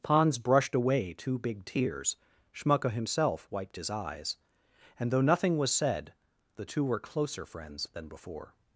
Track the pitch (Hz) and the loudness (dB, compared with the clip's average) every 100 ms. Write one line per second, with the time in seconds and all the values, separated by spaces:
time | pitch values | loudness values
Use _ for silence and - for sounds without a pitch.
0 | - 151 160 123 123 135 131 131 123 135 | 6 6 6 2 6 6 6 0 2 2
1 | 92 82 - 127 120 104 92 139 117 71 | -2 -6 -4 -4 -4 -6 -6 -2 -2 -2
2 | 71 - _ _ _ - 147 143 127 113 | -6 -6 _ _ _ -4 2 2 2 -2
3 | 110 - 151 82 - 101 95 - 82 107 | -4 0 0 -2 -6 -8 -8 -10 -6 -6
4 | 85 76 - - _ _ _ _ - - | -6 -8 -10 -10 _ _ _ _ -20 -4
5 | 120 131 135 175 185 160 135 - 147 82 | 0 4 4 4 2 2 0 0 0 -2
6 | 73 _ _ _ _ - 101 156 139 110 | -6 _ _ _ _ -14 -6 -2 0 -2
7 | - 156 147 - - 85 78 73 - 85 | -2 -4 -4 -6 -10 -12 -12 -10 -10 -10
8 | 78 80 - 80 - _ _ | -12 -12 -12 -12 -12 _ _